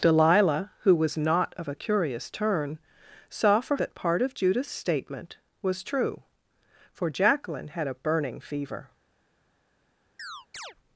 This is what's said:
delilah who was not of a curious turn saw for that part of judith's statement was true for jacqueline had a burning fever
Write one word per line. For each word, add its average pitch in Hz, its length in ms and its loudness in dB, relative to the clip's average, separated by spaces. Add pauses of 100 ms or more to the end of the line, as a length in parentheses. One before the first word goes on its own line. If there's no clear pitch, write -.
delilah 165 760 4
who 185 160 6
was 156 200 0
not 160 420 0
of 165 100 -8
a - 80 -6
curious 165 540 -4
turn 156 500 -2 (500)
saw 214 320 2
for 285 160 -2
that 214 180 -6
part 175 280 0
of 262 120 -2
judith's 202 360 0
statement - 680 -4 (260)
was 185 200 -2
true 240 400 -2 (720)
for 170 160 -2
jacqueline 180 600 0
had 160 180 -4
a 127 80 -6
burning 147 440 -2
fever 143 480 -8 (2000)